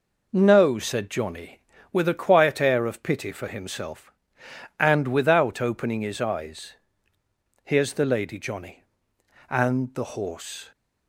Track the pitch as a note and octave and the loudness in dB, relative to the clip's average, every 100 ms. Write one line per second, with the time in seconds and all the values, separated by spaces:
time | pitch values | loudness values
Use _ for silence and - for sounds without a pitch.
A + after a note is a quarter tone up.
0 | _ _ _ F#3 G3 G3+ E3 A2+ - A#2 | _ _ _ 4 6 8 6 2 -4 -6
1 | G2+ - G#2 E2 E2+ - _ _ _ F#3 | -4 -6 -6 -6 -16 -20 _ _ _ 0
2 | E3+ E3 - F3 D#3 - C#3 B2 A#2 - | 0 -2 4 6 6 4 2 2 0 -4
3 | - C#3 - - - G#2+ F#2 - F2 D#2 | -4 -4 -4 -10 -10 -10 -10 -10 -10 -12
4 | _ _ _ _ - - - - D3+ D3 | _ _ _ _ -20 -20 -20 0 2 2
5 | C3 C3+ C#3 E3 B2+ - B2 A2+ B2 A2+ | 2 2 4 4 2 -2 -4 -4 -6 -4
6 | G#2 G2+ A#2 F2+ D#2 D#2+ - _ _ _ | -6 -4 -4 -4 -8 -16 -20 _ _ _
7 | _ _ _ _ _ _ - C#3+ C#3+ - | _ _ _ _ _ _ 0 0 0 -2
8 | C#3+ A#2+ G2+ G#2 - G2+ F2 - _ _ | 0 0 -2 -8 -10 -10 -14 -20 _ _
9 | _ _ _ _ _ C3+ B2 B2+ B2+ C3 | _ _ _ _ _ 0 2 0 -4 -6
10 | A#2 - F#2+ E2 - - - _ _ _ | -8 -6 -8 -8 -14 -16 -18 _ _ _